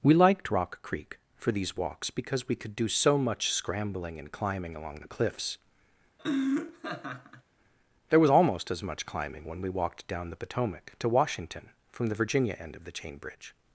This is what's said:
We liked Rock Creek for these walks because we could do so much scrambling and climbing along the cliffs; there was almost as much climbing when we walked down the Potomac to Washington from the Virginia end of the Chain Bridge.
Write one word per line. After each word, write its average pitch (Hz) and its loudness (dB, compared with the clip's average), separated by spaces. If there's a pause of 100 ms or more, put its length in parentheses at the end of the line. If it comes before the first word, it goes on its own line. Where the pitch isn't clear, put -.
We 147 8
liked 185 6
Rock 92 0
Creek - -10 (160)
for - -2
these 98 -4
walks 85 -4
because - -6
we 123 0
could 107 -12
do 113 0
so 143 4
much 120 0
scrambling 92 -4
and 73 -12
climbing 92 -4
along 76 -10
the 76 -16
cliffs; - -4 (2500)
there 160 6
was 147 8
almost 139 6
as 92 -2
much 80 -6
climbing 73 -6
when 82 -8
we 95 -2
walked 92 -4
down 87 -6
the - -10
Potomac - -4
to 120 0
Washington 117 0 (200)
from 120 -4
the 107 -2
Virginia 110 2
end 80 -12
of 82 -18
the 87 -12
Chain 73 -10
Bridge. - -14 (220)